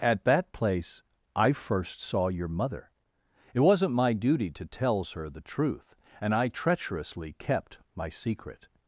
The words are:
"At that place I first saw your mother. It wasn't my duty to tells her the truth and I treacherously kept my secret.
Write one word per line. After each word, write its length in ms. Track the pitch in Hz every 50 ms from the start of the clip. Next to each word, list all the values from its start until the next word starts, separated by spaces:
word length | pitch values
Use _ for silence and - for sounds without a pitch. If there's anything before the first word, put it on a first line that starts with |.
"At 240 | - 120 113 98 _
that 260 | 123 135 175 185 _
place 520 | - - 117 104 95 90 85 - - - _ _ _ _ _ _ _
I 160 | - 110 127
first 500 | 143 - - - 110 95 90 - - -
saw 280 | - - - 98 92 92
your 180 | 92 87 87
mother. 420 | 82 82 87 117 135 - - - _ _ _ _ _ _ _ _ _ _ _ _ - -
It 60 | 120
wasn't 340 | 135 175 202 175 190 165 123
my 200 | 123 127 123 117
duty 360 | 104 104 127 160 147 107 87
to 140 | 76 - 90
tells 460 | - - - 127 127 110 98 90 -
her 180 | - 85 78 76
the 120 | 71 78
truth 520 | - - - - 156 143 82 - _ _ _ _ _ _ - -
and 140 | 104 104 107
I 140 | 113 123 123
treacherously 840 | - - - 165 175 - - - 98 78 73 - - 87 80 78 76
kept 460 | _ - - 135 104 - _ - - _ _ _
my 140 | 87 82 82
secret. 600 | - - - 117 107 - - - - _ - _ _ _ _